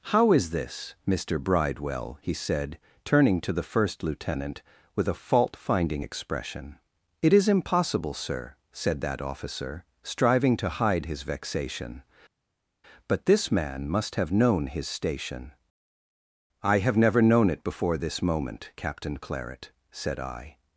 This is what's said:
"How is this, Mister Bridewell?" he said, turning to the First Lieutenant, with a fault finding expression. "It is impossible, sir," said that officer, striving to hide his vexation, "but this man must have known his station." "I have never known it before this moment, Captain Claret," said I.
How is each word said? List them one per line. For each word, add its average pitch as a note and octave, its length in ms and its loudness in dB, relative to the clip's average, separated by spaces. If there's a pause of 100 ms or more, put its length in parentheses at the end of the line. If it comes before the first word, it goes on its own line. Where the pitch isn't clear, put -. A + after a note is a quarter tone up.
"How A3+ 260 4
is G#2 180 4
this, D2+ 460 -8 (100)
Mister F2+ 320 0
Bridewell?" C#2+ 840 -2
he F2+ 120 -4
said, D2 460 -4 (260)
turning B2+ 360 4
to F#2+ 120 -4
the E2 100 -2
First - 380 -2
Lieutenant, D2 640 -4 (320)
with F#2 120 0
a F2+ 60 -2
fault - 420 0
finding D#2+ 480 0
expression. C#2+ 800 -10 (440)
"It D#3+ 120 6
is G3+ 140 6
impossible, E3+ 640 0
sir," B1+ 420 -8 (160)
said D2 300 -2
that C#2 200 -4
officer, C#2 640 -8 (180)
striving B2+ 540 2
to F#2 120 -2
hide F#2+ 360 0
his C#2+ 180 -6
vexation, C2+ 800 -6 (1040)
"but G2 180 0
this G3+ 240 4
man C#2+ 400 -2
must G2+ 240 -2
have E2+ 180 0
known G2+ 360 4
his C#2+ 200 -6
station." C2+ 640 -6 (1080)
"I G2+ 160 4
have G2+ 180 2
never A2+ 240 6
known A2+ 300 6
it D2+ 140 -4
before E2+ 340 0
this D2+ 240 -4
moment, D2+ 540 -2
Captain D2+ 400 -6
Claret," C2 560 -10 (180)
said - 300 -8
I. B1+ 380 -12 (180)